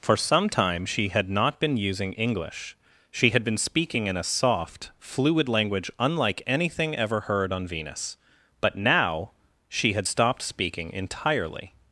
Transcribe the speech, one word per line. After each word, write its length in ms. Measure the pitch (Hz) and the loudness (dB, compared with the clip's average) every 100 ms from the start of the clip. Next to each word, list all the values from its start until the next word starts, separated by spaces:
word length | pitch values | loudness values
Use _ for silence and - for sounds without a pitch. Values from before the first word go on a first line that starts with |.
For 160 | - 107 | 4 2
some 320 | - 156 208 | 4 2 2
time 380 | - 95 87 95 | 2 0 0 -2
she 220 | - 101 | -2 0
had 200 | 107 95 | 0 0
not 300 | 101 127 - | 2 0 0
been 180 | 156 123 | -2 0
using 360 | 101 95 95 | 0 -2 -6
English. 640 | - 117 101 73 - - - _ _ _ | -2 -2 -2 -6 -10 -14 -18 _ _ _
She 200 | - 120 | 2 4
had 140 | 127 | 4
been 140 | 113 107 | 0 -2
speaking 480 | - 160 165 127 104 | 0 -2 0 -2 0
in 100 | 90 | -2
a 80 | |
soft, 680 | - - 127 98 82 - - _ | -2 2 2 2 -2 -10 -18 _
fluid 500 | - - 139 165 131 | -8 0 2 2 2
language 420 | 113 104 98 85 - | 2 2 0 -4 0
unlike 440 | 127 170 110 - - | 0 2 0 -2 -2
anything 500 | 139 170 - 156 151 | -2 -2 -2 -4 -2
ever 260 | 110 110 | 0 -2
heard 300 | - 101 95 | 0 0 0
on 160 | 92 90 | -2 -4
Venus. 480 | 82 76 - - - _ _ _ _ | -6 -8 -10 -12 -12 _ _ _ _
But 140 | 107 98 | 0 2
now 560 | 110 170 98 80 98 _ _ _ _ | 2 4 2 -2 -6 _ _ _ _
she 240 | - 117 | 0 2
had 160 | 101 95 | 2 -2
stopped 360 | - 120 131 | 2 2 2
speaking 500 | - - 90 - 82 | -8 -4 -4 -4 -8
entirely. 840 | - 95 - 151 143 82 - - _ _ | -6 -6 -4 0 0 -2 -8 -14 _ _